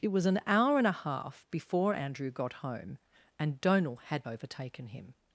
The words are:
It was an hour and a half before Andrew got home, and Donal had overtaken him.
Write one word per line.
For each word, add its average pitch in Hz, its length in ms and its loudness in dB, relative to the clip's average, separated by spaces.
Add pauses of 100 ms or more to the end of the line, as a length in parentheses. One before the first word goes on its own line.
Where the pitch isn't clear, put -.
It 208 40 0
was 190 180 2
an 190 220 4
hour 247 320 4
and 240 80 4
a 180 160 0
half 139 480 -6
before 180 420 0
Andrew 139 380 -4
got 123 340 -6
home, 123 320 -8 (400)
and 151 240 -2
Donal 180 360 4
had - 300 -6
overtaken 123 600 -10
him. 123 280 -14 (200)